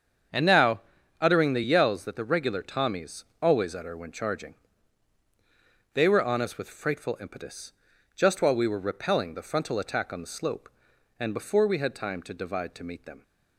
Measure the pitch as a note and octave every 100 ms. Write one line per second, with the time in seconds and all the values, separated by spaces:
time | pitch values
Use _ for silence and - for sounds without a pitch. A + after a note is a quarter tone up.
0 | _ _ _ A#2 E3+ F3+ B2 A2 _ _
1 | _ _ E3 E3+ D3+ B2 A#2 E3+ C3 F#2+
2 | - G2 A2+ E3+ C3 G2 - C3+ C3+ F#2
3 | D#2+ - _ _ E3 C#3 F#2 F#2 E2+ E2+
4 | E2 - A2 F#2 D2+ - _ _ _ _
5 | _ _ _ _ _ _ _ _ _ C3+
6 | E3+ G3+ A#2+ A#2+ A#2 - G2+ - D3+ C#3+
7 | - A2 G2 - - - - _ _ _
8 | _ - F#3 F#3 D#3 A#2+ A#2 G#2 F#2+ -
9 | - F#3 F2+ F2 - D#3 - A#2 - B2
10 | G2+ F2+ E2 - D#3+ - - _ _ _
11 | _ _ A2+ G2+ - G#3 G#3+ F3+ C3+ -
12 | G#2 F#2 - F#2 F#2 F#2+ F2 - F2 F2
13 | D#2+ D2 _ _ _